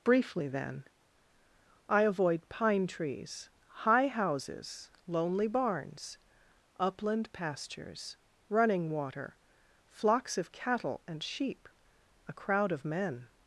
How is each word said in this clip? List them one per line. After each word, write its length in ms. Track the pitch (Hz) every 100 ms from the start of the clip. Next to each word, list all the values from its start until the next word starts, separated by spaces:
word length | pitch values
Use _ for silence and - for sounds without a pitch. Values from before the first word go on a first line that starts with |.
"Briefly, 440 | - 262 247 180 143
then. 380 | 135 135 135 - _ _ _ _ _ _ _ _ _ -
I 140 | 208
avoid 440 | 214 190 180 165 _
pine 380 | - 226 202 185
trees, 640 | - 156 113 - - - _ _
high 400 | - 220 233 277
houses, 840 | 233 190 139 - - - - - _ -
lonely 420 | 165 170 190 220
barns, 720 | 247 247 170 - 147 - - _ _ _ _ _ -
upland 540 | 185 190 208 220 220
pastures, 840 | - 165 143 - - - 156 - - _ _ _
running 440 | 214 226 190 160
water, 440 | 151 135 139 131 - _ _ _ _ _
flocks 520 | - 214 240 - -
of 140 | 175
cattle 500 | - - 247 151 - -
and 160 | 156
sheep, 460 | - - 277 - - _ _ _ _ _ -
a 60 |
crowd 380 | - - 196 202
of 140 | 151
men. 440 | 151 160 196 123 123 _